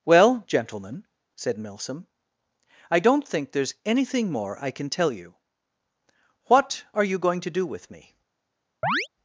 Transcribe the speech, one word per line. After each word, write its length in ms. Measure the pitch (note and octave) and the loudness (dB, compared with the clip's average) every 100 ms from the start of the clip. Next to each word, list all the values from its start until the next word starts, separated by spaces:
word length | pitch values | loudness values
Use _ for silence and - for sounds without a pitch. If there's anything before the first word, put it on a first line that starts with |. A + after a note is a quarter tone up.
"Well, 400 | - E3+ G#3+ B3+ - | 6 8 8 4 0
gentlemen," 580 | D3 A2+ G#2+ F#2+ D3+ - _ _ | -2 -2 -10 -10 -14 -16 _ _
said 240 | - C3 G#2+ | -8 -6 -6
Milsom, 480 | G#2 G2+ - C#3+ - _ _ _ _ _ _ _ - | -10 -12 -12 -12 -16 _ _ _ _ _ _ _ -2
"I 100 | F3 | 2
don't 280 | G3 C#4+ - | 4 2 0
think 240 | E3 C#3 | -6 -4
there's 240 | C#3+ C3 - | -4 -4 -6
anything 460 | G#3 A#3+ B3+ C4 G#3+ | -2 -2 0 -2 -2
more 260 | B2+ G2 G2+ | -4 -4 -6
I 120 | C#3 | -8
can 180 | - C#3+ | -8 -8
tell 220 | - E3 | -2 -2
you. 240 | G#2+ F2 _ _ _ _ _ _ _ _ _ _ _ | -2 -16 _ _ _ _ _ _ _ _ _ _ _
What 400 | _ B3+ C4+ - - | _ 4 4 -12 -8
are 80 | G#3+ | -4
you 160 | G3+ F#3+ | -2 0
going 200 | F3+ F3+ | 0 -2
to 100 | F3 | -4
do 160 | E3+ F3 | -6 -6
with 240 | F#2+ - | -8 -14
me?" 240 | E2+ - _ _ _ _ _ _ _ B5 C6+ C6+ _ | -20 -20 _ _ _ _ _ _ _ -4 -4 -6 _